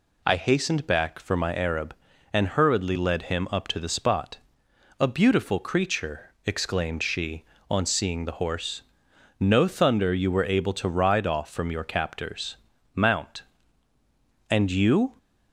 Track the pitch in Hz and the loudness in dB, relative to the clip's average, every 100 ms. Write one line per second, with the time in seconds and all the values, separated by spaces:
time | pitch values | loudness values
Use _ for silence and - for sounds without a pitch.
0 | _ _ - 92 - 139 - 160 - 85 | _ _ -2 0 2 2 2 -4 0 0
1 | 80 - - 92 85 87 90 80 78 - | 0 -6 -2 0 0 -2 -2 -2 -6 -14
2 | _ _ _ 104 98 - 156 113 92 90 | _ _ _ -2 0 2 2 2 0 0
3 | 90 87 - 87 95 98 - 95 82 - | 0 -2 -2 -4 -2 -4 -4 -8 -6 -2
4 | 117 92 - - _ _ _ _ _ _ | 0 -2 -4 -18 _ _ _ _ _ _
5 | 135 123 233 208 - 92 - 175 185 - | -2 4 4 4 0 -4 0 -2 -2 -4
6 | 78 76 - _ - - - 92 82 80 | -6 -10 -16 _ -6 -4 -2 -2 -2 -4
7 | - - 82 80 _ _ _ 98 90 - | -4 -4 -6 -8 _ _ _ -2 0 0
8 | 95 85 82 - 85 82 - - _ _ | -2 -2 -6 -4 -4 -4 -6 -10 _ _
9 | _ _ - _ 98 113 185 - 156 113 | _ _ -20 _ 4 4 4 2 2 4
10 | 92 92 95 92 95 95 90 95 95 87 | 2 2 2 2 2 2 0 -2 -2 2
11 | 92 107 95 78 - - 85 80 - 87 | 2 2 0 -4 -4 -6 -4 -4 -4 -4
12 | 78 - 80 - - - _ _ _ - | -4 -6 -10 -10 -12 -14 _ _ _ 0
13 | 107 95 - - _ _ _ _ _ _ | 2 0 -6 -18 _ _ _ _ _ _
14 | _ _ _ _ _ 110 98 92 101 165 | _ _ _ _ _ 0 2 2 4 4
15 | 262 - _ _ _ | 0 -6 _ _ _